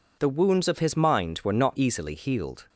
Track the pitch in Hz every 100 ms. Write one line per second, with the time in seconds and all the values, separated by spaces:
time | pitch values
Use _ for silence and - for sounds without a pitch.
0 | _ _ 143 139 190 185 175 165 160 156
1 | 156 123 85 80 101 104 131 - 131 98
2 | 76 76 - 123 71 62 -